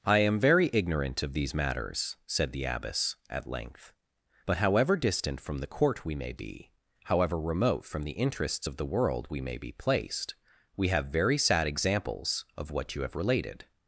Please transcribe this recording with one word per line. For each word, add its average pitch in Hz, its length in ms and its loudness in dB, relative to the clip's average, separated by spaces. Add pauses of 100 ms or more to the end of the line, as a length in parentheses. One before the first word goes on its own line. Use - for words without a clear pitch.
"I 104 140 6
am 104 200 4
very 160 340 6
ignorant 78 480 2
of 69 120 -4
these 71 200 0
matters," 62 720 -2
said 71 280 -2
the 67 100 -4
abbess, 58 540 -4 (120)
at 64 160 -6
length; 58 480 -10 (540)
"but 90 100 2
however 107 400 4
distant 92 420 0
from 73 200 -4
the 67 100 -6
court - 360 0
we 78 100 -2
may 64 180 -6
be, 53 380 -12 (320)
however 87 360 2
remote 82 460 0
from 76 160 -4
the 73 160 -6
interests 110 500 -2
of 69 120 -6
the 73 100 -4
world 73 420 0
we 71 120 -4
may 62 160 -4
be 60 160 -10
placed, - 600 -4 (420)
we 95 100 2
have 78 200 2
very 87 300 2
sad 82 300 2
examples 76 800 -2 (120)
of 76 140 -8
what 69 240 -4
you 71 60 -4
have 67 160 -4
related. 92 480 -2 (220)